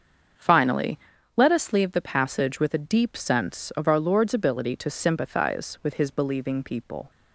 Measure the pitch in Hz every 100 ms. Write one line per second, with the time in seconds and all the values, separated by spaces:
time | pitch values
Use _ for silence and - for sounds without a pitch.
0 | _ _ _ _ - 165 127 - - 147
1 | - _ _ - 277 339 - 202 190 180
2 | - 135 131 - 135 - 151 156 147 226
3 | 233 - - 123 92 - - - 156 156
4 | 160 202 220 240 165 123 123 127 147 -
5 | 170 165 135 - 73 50 - - 151 -
6 | 143 - 139 135 131 135 - 120 - 76
7 | - _ _